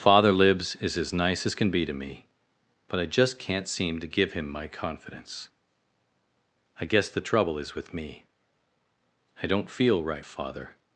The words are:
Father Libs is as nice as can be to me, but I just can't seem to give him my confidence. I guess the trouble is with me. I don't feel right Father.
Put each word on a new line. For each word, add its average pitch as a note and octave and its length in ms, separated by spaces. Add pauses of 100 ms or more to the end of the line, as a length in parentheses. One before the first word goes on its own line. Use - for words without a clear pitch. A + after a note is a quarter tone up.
Father G2+ 300
Libs F#2+ 460
is E2 200
as D#2+ 160
nice F2 320
as G#2+ 80
can G#2+ 160
be E2+ 160
to D2 80
me, C#2 320 (640)
but F#2 120
I F2 60
just B2+ 320
can't F#2+ 300
seem E2 320
to D#2+ 80
give F#2+ 260
him D2+ 160
my D2+ 180
confidence. - 840 (1300)
I E2+ 60
guess G2+ 220
the - 140
trouble E2+ 380
is C#2+ 160
with - 180
me. D#2 300 (1200)
I - 20
don't G2 240
feel A2+ 320
right D#2 240
Father. C2+ 520 (180)